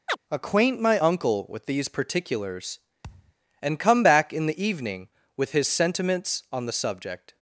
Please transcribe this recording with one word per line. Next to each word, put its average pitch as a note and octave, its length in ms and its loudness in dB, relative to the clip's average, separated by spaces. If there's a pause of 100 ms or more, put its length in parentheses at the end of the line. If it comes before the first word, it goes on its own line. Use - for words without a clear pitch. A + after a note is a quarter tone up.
(300)
Acquaint A3+ 520 0
my A3+ 180 2
uncle D#3 520 2
with G#2+ 180 -10
these C#3 200 -2
particulars, G#2+ 920 -4 (840)
and D3 160 -2
come A#3 280 4
back D3+ 280 6
in D#3 140 -2
the D#3 180 -2
evening A#2 440 -4 (280)
with C3+ 180 -2
his C#3+ 140 2
sentiments F3+ 840 -2
on B2 160 -4
the A2+ 40 -6
subject. F#2+ 640 -6 (160)